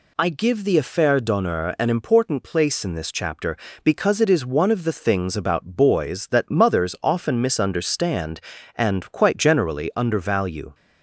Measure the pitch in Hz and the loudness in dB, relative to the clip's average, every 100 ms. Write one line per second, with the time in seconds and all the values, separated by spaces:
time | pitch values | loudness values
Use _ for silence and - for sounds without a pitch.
0 | _ - 175 151 233 226 202 170 - - | _ -2 -2 0 0 0 2 2 2 2
1 | 151 139 113 101 90 82 82 - 117 117 | 4 4 2 0 0 -2 -2 -2 0 0
2 | - 226 226 139 - 165 151 - 95 82 | 4 2 2 -6 -2 0 0 -2 -6 -6
3 | 73 - 87 76 87 78 - - - 151 | -6 -6 -6 -4 -6 -6 -12 -2 -2 0
4 | 202 208 214 175 127 135 196 208 160 - | 0 2 2 2 2 0 2 0 -2 -2
5 | - 95 92 101 90 82 - 90 139 87 | 0 0 0 -4 -2 -2 -4 2 4 4
6 | 73 95 - 120 - 151 233 110 90 - | -2 -8 -2 -2 0 2 2 2 0 -2
7 | 127 175 - 120 127 - 98 90 - - | -2 -2 -2 -2 -2 0 0 -2 -4 -4
8 | 175 113 80 80 - - - - 110 95 | -2 -2 -4 -8 -12 -20 -16 -4 -2 -2
9 | - - 208 - 147 156 85 73 78 - | -4 0 0 2 2 2 0 -2 -4 -2
10 | 120 107 87 98 98 76 71 - _ _ | 0 0 0 -2 -2 -6 -12 -18 _ _